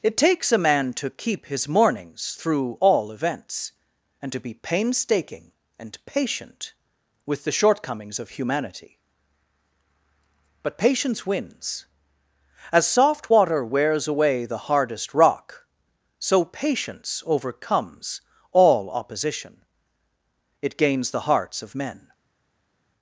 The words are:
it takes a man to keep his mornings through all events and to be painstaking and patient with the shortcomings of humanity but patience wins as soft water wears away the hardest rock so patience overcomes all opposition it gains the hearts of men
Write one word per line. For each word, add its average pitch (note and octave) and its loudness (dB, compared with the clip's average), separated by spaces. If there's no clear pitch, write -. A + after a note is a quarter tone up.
it G#3+ 0
takes F4 2
a A#3 4
man C#3+ 2
to C3 -6
keep - -6
his C#3 -6
mornings C#3 0
through C#3 -4
all B2+ 2
events B2+ -6
and C3+ -8
to B2+ -6
be A#2 -10
painstaking F#3 -4
and G#2+ -16
patient - -6
with C#3+ -6
the D3+ -2
shortcomings A#2+ 0
of A2 -10
humanity B2+ -6
but - -6
patience B3+ 0
wins C3+ -6
as E3+ 4
soft C#4+ 2
water E3 4
wears C#3+ 0
away C#3+ 0
the A2+ -10
hardest C3 -2
rock - 4
so F#3 2
patience - -6
overcomes C3 -4
all C3 6
opposition - -6
it C#3+ -6
gains C3+ 0
the A#2+ -6
hearts A#2 -2
of G#2+ -16
men C3 -10